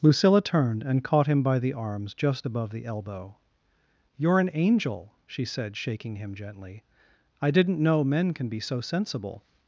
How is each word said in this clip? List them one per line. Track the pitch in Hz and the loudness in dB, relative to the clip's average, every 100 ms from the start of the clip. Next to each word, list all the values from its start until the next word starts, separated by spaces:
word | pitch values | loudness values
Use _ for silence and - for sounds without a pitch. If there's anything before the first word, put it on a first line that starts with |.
Lucilla | 151 143 196 202 | 6 6 6 6
turned | - 170 123 110 | 4 2 2 0
and | 135 131 | 0 -2
caught | - 151 143 | 2 2 4
him | 143 | 2
by | 131 131 | 2 0
the | 127 | 0
arms | 120 110 104 104 | -4 -6 -6 -8
just | - 143 135 | -2 -2 -2
above | 135 117 110 | -4 -6 -6
the | 113 | -8
elbow." | 117 107 101 98 92 101 _ _ _ _ _ _ _ - | -8 -8 -8 -12 -14 -18 _ _ _ _ _ _ _ -2
You're | 160 185 | 2 4
an | 185 | 2
angel," | 151 180 233 139 92 95 _ _ | 2 2 2 0 -6 -12 _ _
she | - | -8
said, | 123 - 110 | -6 -4 -6
shaking | 101 - 110 117 | -6 -6 -6 -8
him | 101 104 | -8 -10
gently." | 98 104 101 95 101 _ _ _ _ _ _ | -10 -12 -14 -16 -18 _ _ _ _ _ _
I | 147 | 2
didn't | 165 185 170 | 4 2 2
know | 156 156 | 4 4
men | 135 147 180 | 2 2 0
can | 156 123 | -2 -6
be | 110 | -6
so | - 127 | -4 -6
sensible. | - 170 208 127 98 - _ _ | -4 -4 -4 -6 -8 -10 _ _